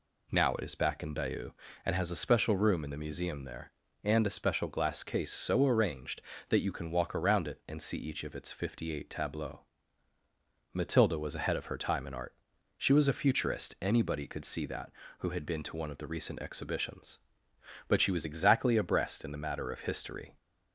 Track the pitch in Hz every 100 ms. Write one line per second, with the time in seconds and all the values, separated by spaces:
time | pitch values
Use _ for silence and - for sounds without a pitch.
0 | _ _ _ 90 73 - 71 - 78 -
1 | 78 73 67 65 58 - - - - 90
2 | 87 85 - 120 - 98 107 87 73 71
3 | 78 80 87 73 65 60 - _ _ _
4 | 104 110 104 - 98 - 82 80 78 -
5 | - 101 76 - - 101 139 113 101 65
6 | 67 - - - - 110 92 - 82 85
7 | 82 85 90 104 76 71 - 80 - -
8 | 76 - 76 69 - - 82 - 82 76
9 | - - 76 76 71 - _ _ _ _
10 | _ _ _ _ _ _ _ 90 87 -
11 | 104 80 76 78 - 82 - 71 - 78
12 | 67 65 - _ _ _ _ _ - 143
13 | 139 - 139 - - 58 - - 95 117
14 | 85 73 71 78 - 87 69 65 - -
15 | - - 113 87 76 80 - 80 78 71
16 | 73 80 - - - - 76 80 - -
17 | - - _ _ _ _ - - - 98
18 | - 87 80 78 95 113 127 113 87 87
19 | 60 - 76 73 76 71 64 64 - -
20 | - 50 50 - _ _ _